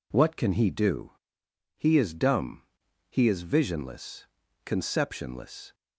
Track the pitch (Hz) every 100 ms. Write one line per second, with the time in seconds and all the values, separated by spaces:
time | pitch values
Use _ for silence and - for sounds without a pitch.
0 | _ 113 160 - 110 92 107 73 104 65
1 | 50 _ _ _ _ _ _ _ 156 156
2 | 98 80 131 120 64 55 _ _ _ _
3 | _ - 117 92 85 147 113 82 65 58
4 | - - _ _ _ _ - 95 - 160
5 | 143 - 64 62 - - - _ _